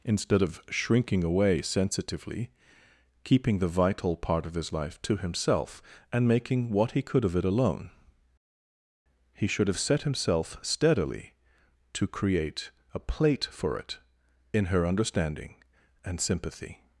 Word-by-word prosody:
Instead 105 Hz, -3 st, +2 dB
of 85 Hz, -5 st, -1 dB
shrinking 115 Hz, -6 st, +2 dB
away 90 Hz, +1 st, +3 dB
sensitively, 100 Hz, +4 st, -3 dB, 0.7 s
keeping 130 Hz, -6 st, +3 dB
the 95 Hz, -, +1 dB
vital 90 Hz, 0 st, +1 dB
part 85 Hz, -1 st, -1 dB
of 80 Hz, +1 st, -10 dB
his 80 Hz, -2 st, -5 dB
life 80 Hz, +1 st, -5 dB
to 110 Hz, -, 0 dB
himself 90 Hz, -3 st, -1 dB, 0.3 s
and 120 Hz, 0 st, +3 dB
making 120 Hz, 0 st, +2 dB
what 105 Hz, +4 st, +2 dB
he 140 Hz, -, +1 dB
could 135 Hz, -1 st, +1 dB
of 95 Hz, -3 st, 0 dB
it 90 Hz, +1 st, +1 dB
alone, 115 Hz, +7 st, +1 dB, 1.4 s
he -, -, -1 dB
should -, -, +1 dB
have -, -, 0 dB
set 145 Hz, +1 st, +2 dB
himself 130 Hz, -, 0 dB
steadily -, -, +1 dB, 0.6 s
to -, -, -1 dB
create 90 Hz, -6 st, -2 dB, 0.2 s
a -, -, -6 dB
plate 150 Hz, -4 st, +1 dB
for -, -, -4 dB
it -, -, -9 dB, 0.5 s
in 105 Hz, -2 st, +3 dB
her 90 Hz, -2 st, +2 dB
understanding 90 Hz, -5 st, -2 dB, 0.4 s
and 90 Hz, -3 st, -7 dB
sympathy. 80 Hz, -, -4 dB
100 Hz, 140 wpm, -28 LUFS, 85-120 Hz, 1.4 s, away